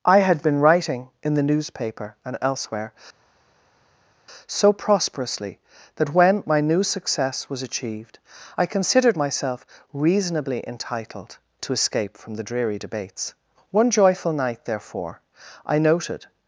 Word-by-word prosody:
I 185 Hz, +2 st, +8 dB
had 180 Hz, -6 st, +3 dB
been 150 Hz, -3 st, +2 dB
writing, 150 Hz, -5 st, +4 dB
in 150 Hz, 0 st, -1 dB
the 145 Hz, -, +2 dB
newspaper 130 Hz, -8 st, -3 dB
and 125 Hz, -, -7 dB
elsewhere, 115 Hz, -5 st, -3 dB, 1.5 s
so 205 Hz, 0 st, +5 dB
prosperously, 135 Hz, -, -1 dB, 0.4 s
that 150 Hz, -2 st, -1 dB
when 185 Hz, +3 st, +6 dB
my 155 Hz, -1 st, +3 dB
new 165 Hz, +6 st, +2 dB
success 150 Hz, -10 st, -1 dB
was 135 Hz, -2 st, -6 dB
achieved, 110 Hz, -3 st, -7 dB, 0.4 s
I 180 Hz, -, +3 dB
considered 220 Hz, +5 st, +3 dB
myself 140 Hz, -4 st, -2 dB, 0.3 s
reasonably 155 Hz, -4 st, 0 dB
entitled 120 Hz, -2 st, -9 dB, 0.2 s
to -, -, -3 dB
escape 100 Hz, 0 st, 0 dB
from 110 Hz, -, -13 dB
the 110 Hz, +1 st, -7 dB
dreary 115 Hz, -2 st, -3 dB
debates. 100 Hz, -4 st, -7 dB, 0.3 s
One 225 Hz, +4 st, +4 dB
joyful 185 Hz, -5 st, +4 dB
night, 125 Hz, -5 st, -3 dB
therefore, 110 Hz, -3 st, -7 dB, 0.5 s
I 150 Hz, -, +2 dB
noted 160 Hz, +3 st, +1 dB
145 Hz, 125 wpm, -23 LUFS, 120-180 Hz, 1.5 s, I